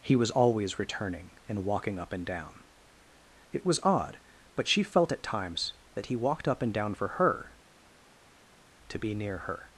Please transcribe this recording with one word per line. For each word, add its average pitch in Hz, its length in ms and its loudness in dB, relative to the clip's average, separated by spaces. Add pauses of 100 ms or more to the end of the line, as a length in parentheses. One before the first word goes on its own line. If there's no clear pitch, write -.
He 135 120 4
was 117 160 4
always 113 500 4
returning 90 520 -6 (180)
and 101 160 -4
walking 101 340 -2
up 87 140 -6
and 90 120 -4
down. 82 380 -8 (880)
It - 140 -6
was 175 180 2
odd, 160 340 2 (380)
but - 120 -2
she - 140 4
felt 170 320 4
at - 120 -4
times 90 500 -4 (220)
that - 100 -6
he 127 100 -2
walked 127 300 0
up 131 160 0
and 117 100 0
down 104 220 -2
for 98 160 -4
her, - 460 0 (1300)
to - 100 -10
be 107 160 -4
near 104 240 -4
her. - 400 -8